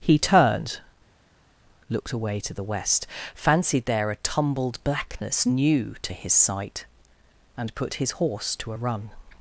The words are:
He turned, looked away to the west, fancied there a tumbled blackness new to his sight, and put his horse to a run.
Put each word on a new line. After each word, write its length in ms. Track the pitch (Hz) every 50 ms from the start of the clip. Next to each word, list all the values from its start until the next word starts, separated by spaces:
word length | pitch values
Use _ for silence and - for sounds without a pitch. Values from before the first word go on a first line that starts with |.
He 160 | - - 151
turned, 600 | 151 - - 202 185 143 113 110 110 110 - - - - - _ _ _ _ _ _ _ _ _ _ _ _ _ _ _ _ _ _ _ -
looked 240 | 113 - _ - -
away 260 | 117 110 107 104 104
to 120 | - - -
the 100 | - 95
west, 440 | 104 107 95 - - - - - - - - - - -
fancied 520 | - - 160 151 170 - - - 131 117
there 240 | - 117 110 107 107
a 40 | 104
tumbled 640 | - - - - 156 147 143 139 135 127 127 123 - -
blackness 640 | 143 143 143 - - - - 107 101 - - -
new 500 | 123 127 131 139 151 156 135 110 107 107 - -
to 100 | - -
his 200 | - - 90 -
sight, 520 | - - - 98 98 101 - _ - - - _ _ _ - _ _ _ _ _ _ _ _ _
and 160 | - 120 110 -
put 220 | - 131 - -
his 160 | - 135 -
horse 460 | - - 170 147 104 104 - - -
to 160 | - - 113
a 40 | 110
run. 360 | 113 120 123 113 104 104 107 - - - - - -